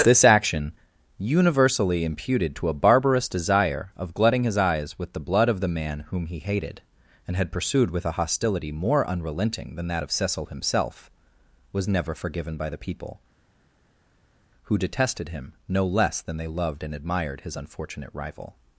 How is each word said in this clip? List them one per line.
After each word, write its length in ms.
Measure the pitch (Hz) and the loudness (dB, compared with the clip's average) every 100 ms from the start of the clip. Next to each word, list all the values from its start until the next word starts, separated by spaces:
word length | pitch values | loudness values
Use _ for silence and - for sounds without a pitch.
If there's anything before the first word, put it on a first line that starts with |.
This 200 | 110 123 | 8 8
action, 480 | 123 107 - 78 73 - _ _ _ - | 10 8 4 -2 -4 -10 _ _ _ -8
universally 840 | 101 160 180 135 131 - 95 87 | 0 4 4 6 4 4 2 2
imputed 520 | 82 78 - 127 82 | 0 -4 -2 0 0
to 140 | 69 85 | -2 -4
a 40 | |
barbarous 560 | 73 98 127 135 127 - | 2 6 6 4 0 0
desire 640 | 92 85 98 90 69 92 | -4 2 2 2 -2 -8
of 200 | - 87 | -10 -8
glutting 300 | 95 110 127 | 2 2 4
his 120 | 120 101 | 0 2
eyes 400 | 92 80 73 - | 2 0 -4 -8
with 160 | 87 | -8
the 60 | - | -8
blood 280 | 76 98 117 | 0 2 2
of 140 | 98 | 2
the 60 | 92 | -2
man 380 | 82 78 76 - | -2 -4 -6 -6
whom 180 | 92 | -6
he 140 | 82 82 | -6 -8
hated 420 | 98 101 73 - _ _ _ _ - | -4 -4 -4 -12 _ _ _ _ -6
and 100 | 92 | -2
had 140 | 87 | -2
pursued 400 | 90 - 139 101 | -2 0 2 2
with 120 | 85 | 0
a 100 | 82 | -2
hostility 580 | 82 82 - 113 92 78 | -2 -2 0 0 -2 -4
more 360 | 78 95 147 - | -4 0 0 0
unrelenting 680 | 90 80 78 110 - - | -2 -4 -2 -2 -4 -10
than 100 | 78 85 | -8 -4
that 140 | 85 | -4
of 100 | 78 | -4
Cecil 340 | - 95 - 78 | -2 -2 -4 -8
himself, 680 | 71 - 113 65 - - _ _ _ _ _ _ | -8 -2 0 -2 -6 -20 _ _ _ _ _ _
was 120 | 98 95 | -4 0
never 280 | 95 82 | 0 0
forgiven 420 | 80 87 80 80 78 | -4 -4 -4 -6 -6
by 140 | 78 | -6
the 80 | 76 | -6
people, 420 | - - - - _ _ _ _ _ _ _ _ _ _ _ _ _ _ | -8 -8 -10 -14 _ _ _ _ _ _ _ _ _ _ _ _ _ _
who 140 | - 104 | -2 0
detested 500 | 90 - 131 - 82 | 0 0 -2 -2 -8
him 240 | 80 65 _ - | -8 -12 _ -2
no 180 | 95 95 | 0 2
less 360 | 98 90 - | 2 2 0
than 160 | - 80 | -8 -6
they 100 | 80 | -6
loved 340 | 82 85 73 | -2 -4 -4
and 120 | 78 | -8
admired 480 | 73 78 90 78 69 | -8 -4 -2 -4 -6
his 120 | 87 | -10
unfortunate 560 | 71 71 - 78 - 69 | -10 -10 -12 -10 -10 -10
rival. 420 | 73 73 - 50 - _ | -10 -10 -10 -16 -16 _